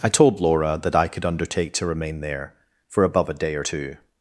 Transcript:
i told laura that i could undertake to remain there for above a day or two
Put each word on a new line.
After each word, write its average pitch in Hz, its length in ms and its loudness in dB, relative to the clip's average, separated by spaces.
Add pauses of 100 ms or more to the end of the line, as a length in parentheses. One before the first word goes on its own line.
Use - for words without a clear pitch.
i 110 60 2
told 120 300 6
laura 80 420 2
that 82 140 -2
i 82 120 4
could - 180 -8
undertake 85 480 -4
to - 120 -4
remain 80 360 -4
there 69 320 -8 (340)
for - 160 2
above 87 260 2
a 80 40 -6
day 78 220 -4
or 71 80 -4
two 71 380 -6 (240)